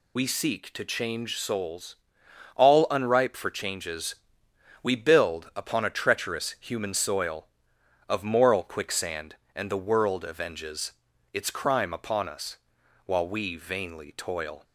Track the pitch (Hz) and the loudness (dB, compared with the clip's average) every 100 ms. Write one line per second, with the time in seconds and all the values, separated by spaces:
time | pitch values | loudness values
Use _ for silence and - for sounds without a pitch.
0 | _ 123 131 - 160 107 - - 104 - | _ -4 -2 0 -2 -4 -10 -12 -8 -4
1 | 117 117 117 - - 101 87 87 - - | -4 -4 -6 -8 -2 -2 -4 -8 -14 -20
2 | _ _ - - - - 135 151 - 139 | _ _ -20 -20 -14 6 8 10 6 0
3 | 123 127 131 - 101 - 101 95 87 82 | 4 4 2 -4 -8 -6 -8 -8 -8 -6
4 | - - _ _ _ _ _ - 120 123 | -8 -10 _ _ _ _ _ -6 -2 0
5 | 117 160 101 82 - - - 113 104 - | 6 6 6 -2 -10 -14 -2 0 0 0
6 | - 117 - 80 - - - 120 104 98 | 2 2 0 -6 -6 -10 -8 -6 -4 -2
7 | - 98 87 78 _ _ _ _ _ _ | 0 0 -2 -6 _ _ _ _ _ _
8 | - 98 104 117 127 101 - - 95 - | -4 -4 0 6 6 6 0 -8 -4 -4
9 | 87 78 78 - _ - 101 98 92 113 | -4 -8 -10 -20 _ -10 -4 -4 0 2
10 | 104 92 85 80 85 78 78 76 - _ | 2 -2 -8 -8 -8 -8 -10 -8 -10 _
11 | _ _ _ 101 - - - 131 95 85 | _ _ _ -6 -6 -2 0 2 0 -4
12 | - 107 87 73 - - _ _ _ _ | -2 -2 -2 -8 -12 -14 _ _ _ _
13 | - 92 87 107 98 82 - 92 90 80 | -2 0 0 -2 -4 -8 -8 -6 -6 -12
14 | 73 - - 87 78 71 _ | -14 -12 -6 -4 -6 -8 _